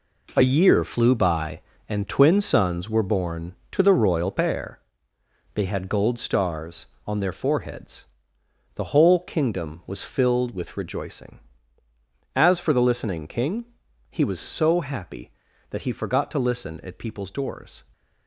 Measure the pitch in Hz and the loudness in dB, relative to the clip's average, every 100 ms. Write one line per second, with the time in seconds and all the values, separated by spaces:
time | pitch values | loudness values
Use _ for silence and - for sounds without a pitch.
0 | _ _ - - 127 143 185 98 78 - | _ _ -2 2 4 6 6 4 2 2
1 | 120 120 95 82 78 78 _ _ - 104 | 4 4 2 2 -4 -8 _ _ -6 -4
2 | 101 - 143 202 202 120 92 87 95 110 | -2 4 6 6 2 2 2 -2 -2 -2
3 | 98 101 87 82 85 - _ - 185 175 | 2 0 0 -4 -8 -12 _ 0 2 4
4 | 104 85 90 - 170 85 - - _ _ | 4 2 -2 -2 -2 -4 -6 -14 _ _
5 | _ _ _ _ _ - 92 98 95 104 | _ _ _ _ _ -4 -2 -2 -2 0
6 | 107 120 - 113 92 80 80 - - _ | 0 -2 -2 0 0 -4 -8 -12 -18 _
7 | - 104 98 - 135 147 85 - - - | -6 -2 -2 -2 -2 -2 -4 -12 -14 -20
8 | - _ _ _ _ _ _ - 98 143 | -20 _ _ _ _ _ _ -8 0 4
9 | 165 180 - 165 143 92 80 82 - 101 | 6 4 0 -2 0 -2 -6 -8 -8 -8
10 | - - 127 123 123 104 85 - 87 92 | -6 0 2 2 0 -4 -6 -6 -6 -8
11 | 78 - - - - _ _ _ _ _ | -8 -10 -12 -20 -20 _ _ _ _ _
12 | _ _ _ 131 165 180 - 127 123 120 | _ _ _ 2 2 2 2 2 2 0
13 | 107 85 76 - 135 220 233 _ _ _ | -2 -4 -6 -4 -2 -4 -10 _ _ _
14 | _ - 123 92 - - 156 170 139 127 | _ -2 -2 -2 -6 0 0 0 -2 -8
15 | 85 62 62 _ _ _ _ 101 127 117 | -8 -12 -14 _ _ _ _ -6 -4 -4
16 | 101 131 - 151 123 120 90 80 - - | -2 -2 0 -2 -2 -2 -6 -10 -12 -8
17 | 113 104 98 - 131 - - - _ _ | -8 -8 -8 -6 -6 -8 -16 -20 _ _
18 | _ _ | _ _